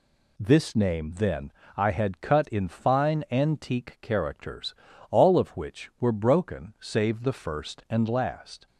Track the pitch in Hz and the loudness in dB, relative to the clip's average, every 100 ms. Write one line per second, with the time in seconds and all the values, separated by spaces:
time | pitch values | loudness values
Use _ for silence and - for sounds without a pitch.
0 | _ _ _ _ 104 156 - 117 98 82 | _ _ _ _ 4 4 6 0 2 0
1 | 78 90 104 73 71 _ - - 104 104 | -6 -2 -2 -2 -8 _ -14 0 0 0
2 | 104 92 - 151 151 107 92 - 127 131 | -4 -4 0 0 2 -4 -4 -2 0 2
3 | 151 156 - 123 147 151 - 123 - - | 2 -2 -2 0 0 -2 -2 -4 -4 -20
4 | - 104 76 69 - - - _ - - | -2 -2 -2 -6 -12 -10 -12 _ -20 -20
5 | - 107 170 175 - - 71 - - _ | 0 4 6 4 0 -6 -10 -12 -20 _
6 | 120 107 113 156 - 67 87 - - 113 | -2 0 2 2 0 -12 -14 -16 -4 0
7 | 107 113 131 - - 76 - - _ 113 | 0 -2 -4 -4 -6 -6 -8 -16 _ -4
8 | 110 123 113 - - - _ | -2 -2 -4 -8 -18 -20 _